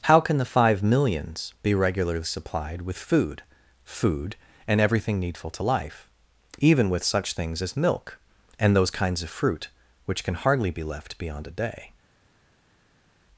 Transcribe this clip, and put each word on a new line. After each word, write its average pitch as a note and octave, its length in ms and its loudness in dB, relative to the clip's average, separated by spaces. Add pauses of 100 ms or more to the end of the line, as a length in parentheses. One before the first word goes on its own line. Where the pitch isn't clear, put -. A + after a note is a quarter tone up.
How D#3+ 140 8
can D#3 180 0
the C3 80 2
five A2+ 360 4
millions G#2+ 800 0
be G#2 140 2
regularly F#2 480 0
supplied D#2+ 580 -8
with F2+ 160 -6
food G2 460 0 (400)
food, E2+ 520 -2 (320)
and G#2+ 120 2
everything G#2+ 400 0
needful F2 300 -6
to - 140 -10
life, F#2+ 460 -4 (520)
even C#3 300 4
with F2+ 140 0
such - 300 -2
things E2 280 -4
as F#2 140 -6
milk - 440 -2 (400)
and G2+ 160 4
those F#2 160 4
kinds F2+ 320 -2
of E2 60 -10
fruit - 400 -2 (360)
which - 180 -4
can F2+ 120 -2
hardly B2 360 0
be D#2+ 120 -8
left D2+ 340 -10
beyond D2+ 300 -8
a C#2+ 40 -14
day? G#2+ 400 -8 (1500)